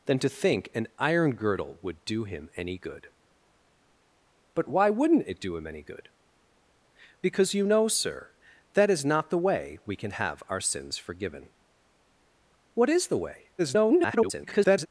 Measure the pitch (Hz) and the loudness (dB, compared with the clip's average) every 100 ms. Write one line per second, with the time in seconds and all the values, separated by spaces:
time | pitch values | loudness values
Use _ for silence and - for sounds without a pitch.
0 | - 131 139 - 196 110 - 117 110 - | 0 0 0 0 0 0 -2 -6 -6 -4
1 | 143 170 160 110 107 92 71 69 92 82 | 0 2 2 0 -2 -2 -4 -8 -10 -10
2 | - 110 107 82 78 - 87 92 78 73 | -6 -6 -4 -10 -10 -10 -8 -8 -10 -14
3 | - _ _ _ _ _ _ _ _ _ | -20 _ _ _ _ _ _ _ _ _
4 | _ _ _ _ _ - 160 160 208 214 | _ _ _ _ _ -4 0 2 2 4
5 | 320 311 - 92 95 85 80 78 - - | 4 4 2 -6 -6 -6 -8 -14 -14 -18
6 | - _ _ _ _ _ _ _ _ _ | -18 _ _ _ _ _ _ _ _ _
7 | - _ 185 - 185 202 196 220 220 - | -20 _ -2 2 2 2 2 2 2 0
8 | - 131 - _ _ - _ - 208 175 | -2 -8 -16 _ _ -20 _ 2 4 4
9 | 139 151 - 175 190 131 71 76 - 98 | 2 0 0 0 0 0 -4 -12 -10 -8
10 | 104 - 95 78 - 95 - 80 69 - | -8 -4 -4 -4 -6 -4 -2 -4 -8 -12
11 | - 87 95 73 - _ _ _ _ _ | -10 -8 -8 -8 -20 _ _ _ _ _
12 | _ _ _ _ _ _ _ - 247 349 | _ _ _ _ _ _ _ 0 2 2
13 | - 104 80 - _ - 156 202 220 339 | 0 -2 -4 -10 _ -6 0 2 4 4
14 | 330 - - - - - 202 196 151 | 4 2 0 -2 -2 2 4 4 2